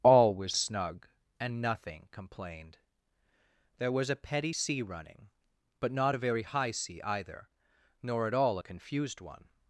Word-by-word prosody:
All 125 -4 +11
was 95 -1 -4
snug, - - 0 0.3
and 120 0 -4
nothing 95 -8 -3
complained. 85 -5 -13 1.0
There 125 0 0
was 135 +1 +1
a 140 - +2
petty 150 +4 -2
sea 150 -5 0
running, 95 - -12 0.5
but 125 - -1
not 135 +1 +3
a - - -1
very 120 -2 +1
high 135 +1 -1
sea 90 -5 -5
either, 105 -3 -5 0.5
nor 115 -2 -1
at 110 - -3
all 130 -7 +4
a 90 - -5
confused 130 +9 -5
one. - - -16
115 Hz, 155 wpm, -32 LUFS, 95-130 Hz, 1.0 s, All